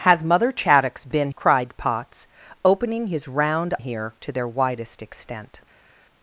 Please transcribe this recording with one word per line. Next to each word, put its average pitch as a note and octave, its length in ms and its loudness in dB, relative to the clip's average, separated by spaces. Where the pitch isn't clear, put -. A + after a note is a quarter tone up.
"Has F3 220 6
Mother F3+ 280 4
Chattox C#3 560 2
been?" C#3+ 260 0
cried C3 420 0
Potts, - 520 -4
opening A3 440 0
his D#3+ 180 -4
round D#3 500 -2
here A2+ 420 -8
to - 140 -10
their B2 160 -2
widest A#2+ 520 -4
extent. - 600 -12